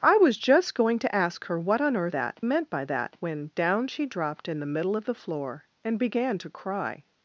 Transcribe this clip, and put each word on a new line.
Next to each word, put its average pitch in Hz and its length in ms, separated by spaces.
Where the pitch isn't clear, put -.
"I 359 140
was 311 180
just 302 380
going 233 240
to - 180
ask 180 300
her 170 140
what 196 200
on 285 160
earth 175 200
that 127 320
meant 294 280
by 139 160
that 131 340
when 156 340
down 196 340
she 294 180
dropped 160 420
in 160 100
the 147 160
middle 185 220
of 214 120
the 240 120
floor 143 460
and 220 140
began 240 400
to 160 120
cry. 190 520